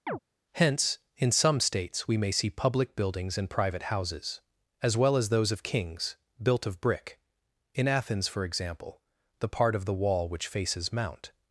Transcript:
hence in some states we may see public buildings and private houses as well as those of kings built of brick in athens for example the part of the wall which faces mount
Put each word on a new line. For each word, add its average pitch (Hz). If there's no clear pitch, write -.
hence -
in 127
some 151
states -
we 113
may 101
see -
public 131
buildings 92
and 98
private 95
houses 87
as 113
well 135
as 110
those 110
of 107
kings 85
built 123
of 98
brick -
in 135
athens 117
for 98
example 87
the 110
part 117
of 95
the 101
wall 95
which 85
faces 90
mount 110